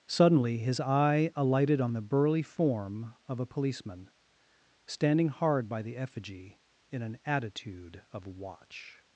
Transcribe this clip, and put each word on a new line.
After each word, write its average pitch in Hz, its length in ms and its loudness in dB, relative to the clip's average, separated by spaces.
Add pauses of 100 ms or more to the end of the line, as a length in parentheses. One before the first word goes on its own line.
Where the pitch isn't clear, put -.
Suddenly 135 500 6
his 117 220 -2
eye 147 560 2
alighted 139 440 2
on 120 140 0
the 113 80 -4
burly 143 400 2
form 113 720 -2 (120)
of 127 120 -6
a 123 60 -2
policeman, 113 640 -6 (760)
standing 156 440 2
hard 143 400 0
by 110 120 -4
the 117 160 -10
effigy 98 640 -10 (320)
in 127 100 -6
an 113 240 -8
attitude 98 760 -6 (100)
of 98 160 -12
watch. 92 760 -16 (140)